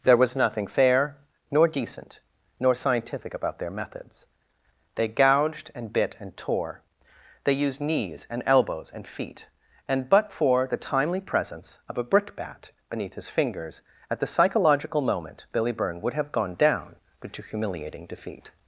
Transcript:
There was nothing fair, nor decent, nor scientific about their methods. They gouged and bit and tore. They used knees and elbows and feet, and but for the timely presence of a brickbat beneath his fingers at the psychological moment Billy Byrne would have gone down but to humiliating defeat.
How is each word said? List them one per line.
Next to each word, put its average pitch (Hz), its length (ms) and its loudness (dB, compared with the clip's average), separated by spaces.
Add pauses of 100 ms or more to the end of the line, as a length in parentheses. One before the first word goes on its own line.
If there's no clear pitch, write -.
There 123 140 8
was 120 180 4
nothing 113 320 0
fair, 131 520 2 (340)
nor 156 160 6
decent, - 520 -6 (400)
nor 127 160 4
scientific 123 580 -2
about 85 260 -4
their 87 120 -4
methods. - 560 -12 (680)
They 113 120 0
gouged 135 680 2
and 117 160 -8
bit 110 300 0
and 98 160 -12
tore. 87 440 -4 (640)
They 143 80 4
used 139 280 0
knees 127 500 -4
and 120 140 -4
elbows 95 480 2
and 104 140 -10
feet, - 380 -10 (440)
and 131 200 -2
but 208 220 4
for 131 360 2
the 123 100 -4
timely 156 440 -2
presence 85 580 -4 (100)
of 123 80 -6
a 123 60 -2
brickbat - 680 -2 (180)
beneath 107 260 -6
his - 140 -10
fingers 95 520 -4 (300)
at 120 80 -4
the 135 80 0
psychological 156 760 2
moment 98 520 -4
Billy 117 200 0
Byrne 92 280 -4
would 113 120 -2
have 143 180 -4
gone 92 240 -2
down 127 400 0 (260)
but 104 120 -12
to 104 100 -12
humiliating 87 640 -6
defeat. - 440 -14 (160)